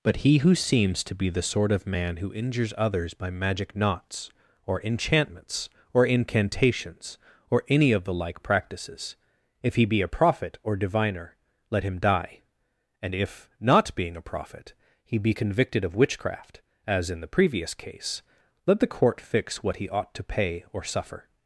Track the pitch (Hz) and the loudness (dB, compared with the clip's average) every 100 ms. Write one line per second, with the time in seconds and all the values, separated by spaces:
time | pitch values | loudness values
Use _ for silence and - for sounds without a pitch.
0 | 113 - 135 147 156 175 - 131 98 90 | 0 2 4 6 6 4 2 2 2 0
1 | - 92 95 87 - 104 104 101 98 92 | -6 -4 -2 -2 -2 0 2 0 -2 -4
2 | 87 85 98 107 123 120 113 107 110 95 | -4 -4 -8 -6 -6 -2 -4 -2 -2 0
3 | 82 - 92 90 95 98 101 101 104 90 | -4 -8 -8 -4 -2 -2 -4 0 0 0
4 | _ - - _ _ _ - 92 107 117 | _ -14 -14 _ _ _ -6 -4 -2 -4
5 | - 160 147 85 - - - _ _ 123 | 2 0 0 -8 -10 -10 -10 _ _ 2
6 | 123 123 117 110 101 - 131 - - - | 4 4 2 2 2 4 2 2 -10 -14
7 | - - _ _ _ 120 - 147 143 104 | -18 -18 _ _ _ -2 2 4 6 4
8 | 90 90 85 - - 98 - - - - | 0 -4 -4 -8 0 0 0 -14 -14 -12
9 | - - _ _ _ _ 123 - 110 107 | -14 -14 _ _ _ _ -2 2 2 2
10 | 90 - 165 156 87 - 107 101 98 110 | 0 2 2 2 -8 -8 -6 -2 0 0
11 | 107 92 85 _ _ _ _ 107 95 92 | 0 -4 -14 _ _ _ _ -2 -2 0
12 | 104 92 87 - _ _ _ _ _ _ | 2 2 -2 -16 _ _ _ _ _ _
13 | 95 92 101 - _ _ 110 180 - - | -6 -4 -4 -6 _ _ 4 4 4 -4
14 | 85 85 - 78 80 - - _ _ _ | -6 -6 -10 -10 -10 -16 -20 _ _ _
15 | _ 113 104 104 107 98 131 113 92 92 | _ 0 0 0 0 0 0 0 -2 2
16 | 135 - 92 90 - - _ _ - 95 | 2 2 -6 -8 -16 -20 _ _ -2 -2
17 | 85 82 80 - 190 107 80 - - - | -2 -8 -2 2 2 2 -6 -10 -14 -12
18 | - - _ _ _ _ - 208 240 - | -10 -10 _ _ _ _ 2 2 2 2
19 | 123 - - 113 - - 101 - 98 101 | 2 2 -2 -2 -2 -4 -4 -4 -4 -4
20 | 98 - - - 95 85 - 98 - 101 | -4 -12 -6 -2 -2 -4 -10 -10 -6 -6
21 | - - _ _ | -6 -16 _ _